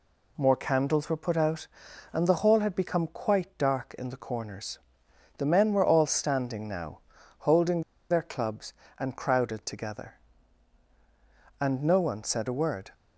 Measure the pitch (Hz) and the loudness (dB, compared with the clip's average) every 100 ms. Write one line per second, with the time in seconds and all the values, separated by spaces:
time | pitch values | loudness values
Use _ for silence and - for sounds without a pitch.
0 | _ _ _ - 135 131 - 135 135 151 | _ _ _ 0 2 2 2 0 2 0
1 | - 160 - 165 156 160 - - - - | 0 -4 -2 0 0 -2 -10 -20 -20 -20
2 | - - 170 170 214 220 208 190 185 175 | -6 0 2 4 4 4 2 -2 -2 -2
3 | 165 - - 202 175 _ 139 135 - - | -2 -4 0 0 0 _ 0 0 -6 -10
4 | 127 123 - 120 110 98 - - _ _ | -8 -8 -6 -6 -6 -10 -12 -14 _ _
5 | _ _ _ - 143 175 214 202 190 165 | _ _ _ -4 2 4 4 2 4 4
6 | 151 - - 135 123 110 107 92 80 - | 4 0 0 -2 -2 -6 -6 -6 -8 -12
7 | _ - - _ - 165 170 175 - _ | _ -20 -20 _ 4 4 4 -2 -4 _
8 | _ 170 - - 113 107 - _ - - | _ -2 0 -4 -4 -4 -16 _ -20 -8
9 | 131 131 - 127 120 110 - 104 107 104 | -6 -4 0 2 0 -4 -10 -8 -10 -10
10 | - _ _ _ _ _ _ _ _ _ | -14 _ _ _ _ _ _ _ _ _
11 | _ _ _ _ - _ 139 131 147 190 | _ _ _ _ -20 _ -2 0 2 2
12 | 165 107 - 120 110 127 160 101 95 _ | 2 -4 -4 -4 -2 -2 -2 -4 -10 _
13 | _ | _